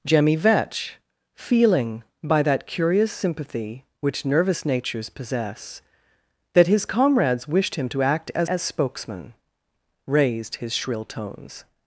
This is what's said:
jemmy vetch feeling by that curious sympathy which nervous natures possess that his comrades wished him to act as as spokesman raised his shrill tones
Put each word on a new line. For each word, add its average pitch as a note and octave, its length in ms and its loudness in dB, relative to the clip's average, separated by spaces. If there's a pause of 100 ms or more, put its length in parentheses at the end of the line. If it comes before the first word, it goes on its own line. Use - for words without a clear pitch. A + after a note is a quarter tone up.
jemmy D3+ 320 4
vetch E3 600 0 (380)
feeling D3+ 680 2 (200)
by D3+ 180 2
that C#3+ 240 0
curious F#3 460 0
sympathy B2+ 760 -6 (140)
which - 260 -4
nervous E3+ 400 0
natures B2 460 -4
possess A#2 720 -8 (720)
that F3 120 8
his G3 220 2
comrades G3+ 600 2
wished F3 280 0
him C3+ 140 -2
to C3+ 120 -2
act C#3+ 320 0
as E3+ 160 0
as F3 160 -2
spokesman A2+ 720 -6 (760)
raised C3 500 0
his A#2 180 -8
shrill A2 320 -6
tones - 580 -12 (220)